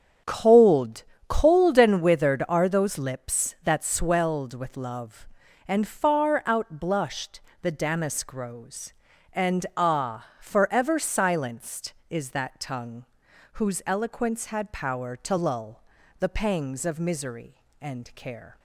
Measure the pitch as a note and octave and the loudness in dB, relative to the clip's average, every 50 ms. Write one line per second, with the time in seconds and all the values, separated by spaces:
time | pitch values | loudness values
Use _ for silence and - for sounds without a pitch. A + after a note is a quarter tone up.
0 | _ _ _ _ _ - - - - A3+ A3+ A#3+ A3+ G#3 D#3+ C3+ B2 A2 A2+ - | _ _ _ _ _ -10 -10 0 6 10 10 10 10 10 6 4 2 -2 -10 -16
1 | - - - _ - _ - - - D4+ F4 F#4 F#4 F4 C4 B3 A#3+ G#3+ G3+ F3+ | -20 -20 -20 _ -10 _ 2 6 6 8 8 8 6 6 8 6 6 6 6 4
2 | D#3+ F3 E3+ D3 D3+ C#3 C3+ A#2+ - - E3+ E3+ F3+ F#3+ F#3 G3 G3 G3+ - D#3 | 4 4 4 4 4 0 0 0 -2 0 2 2 2 2 2 0 0 0 -4 -6
3 | C3+ C3 B2+ - _ - - - - - - _ - E3+ D#3 D3 - - - - | -6 -6 -6 -8 _ -6 -4 -4 -4 -4 -8 _ -2 -2 -2 0 -2 -6 -2 -2
4 | F3 E3 F3 E3+ E3+ D#3+ D#3 D3 C3+ B2 B2 A#2+ C3 B2+ - C3+ B2+ B2 B2 B2 | 0 2 2 2 2 0 -2 -4 -6 -8 -10 -10 -12 -10 -10 -10 -8 -8 -8 -10
5 | A#2+ A2 - - - - - - _ _ _ _ _ - G3 G#3 G#3+ - - - | -10 -12 -16 -20 -20 -20 -20 -20 _ _ _ _ _ -4 -2 -2 -2 -4 -4 0
6 | - D4+ D4 D4 D4+ D4+ D4+ C#4 - - A3+ A3+ A3 _ D#3+ C#3+ F3 F3 G3 G3+ | 0 2 2 2 2 0 0 -2 0 -2 -2 -2 -2 _ -10 -8 -4 -2 -2 -2
7 | F3 B2+ - - - - - - - - _ _ - F3 D#3 - D#3+ D3+ D#3+ E3+ | -2 -4 -6 -12 -12 -14 -16 -20 -20 -20 _ _ -6 -6 -4 -2 -4 -2 -2 -2
8 | E3 C#3+ - - - - C3 C3 B2 A#2+ A#2+ A#2+ A#2 C#3+ - - - - _ _ | -4 -4 -4 -6 -8 -10 -12 -12 -12 -10 -12 -16 -18 -18 -18 -18 -18 -18 _ _
9 | _ _ _ _ _ _ - F#3 F#3 F3+ F3+ F3+ F3+ - _ - F3 E3+ D#3 D3 | _ _ _ _ _ _ -4 -2 0 0 0 -2 -4 -4 _ 0 2 2 2 0
10 | C3 A#2+ A2 A2 - - _ _ - - - G#3 G3 - G3+ B3 B3+ C#4+ E4 D4+ | -2 -4 -8 -12 -16 -20 _ _ -20 -2 2 2 2 4 2 0 0 0 -2 -2
11 | - - - - G3 F#3 F3 D#3+ C3+ A#2+ A#2 A2+ - - - - - - - _ | -2 -2 -2 0 2 2 2 0 -2 -6 -8 -12 -14 -16 -14 -14 -14 -16 -18 _
12 | _ _ - E3 C#3 C3 - C#3+ C3 C3+ _ _ - - C3+ B2 A#2+ A#2+ A#2 A#2+ | _ _ -6 -6 -6 -6 -6 -6 -6 -6 _ _ -10 -8 -8 -8 -8 -10 -14 -16
13 | B2+ _ _ _ _ _ _ - - _ _ - A3 G3+ F#3 - - - F#3+ G3+ | -18 _ _ _ _ _ _ -20 -20 _ _ -4 -2 -2 -2 -4 -4 -4 -2 -2
14 | A3+ A3 - - B3 A3+ A3+ A3+ - - A3 G#3+ G#3+ - - - - C3+ C3 B2 | -4 -6 -4 -4 -4 -4 -4 -6 -8 -8 -6 -8 -8 -8 -10 -6 -6 -4 -4 -4
15 | B2+ B2 B2 - - - G3 F3 E3+ D#3 B2+ A#2 A2+ G#2+ A#2 - _ _ _ _ | -6 -10 -10 -12 -4 -4 -2 0 0 -2 -2 -4 -8 -12 -18 -20 _ _ _ _
16 | _ _ _ _ F#3 F#3 _ - G#3 G#3+ G3 E3 C#3+ C3 C3+ C3 - F3 D3+ D#3 | _ _ _ _ -6 -2 _ -2 -2 0 -2 -2 -4 -6 -8 -6 -6 -6 -4 -4
17 | E3+ F3 E3+ C#3+ C#3 C3 A#2 A#2 A#2 - _ _ _ _ _ _ - D3 C3 B2 | -4 -4 -4 -4 -8 -10 -12 -12 -18 -20 _ _ _ _ _ _ -12 -12 -10 -12
18 | A#2+ - - - - C3+ A#2+ A2 F2+ E2+ - _ | -14 -16 -20 -14 -14 -14 -14 -14 -18 -20 -20 _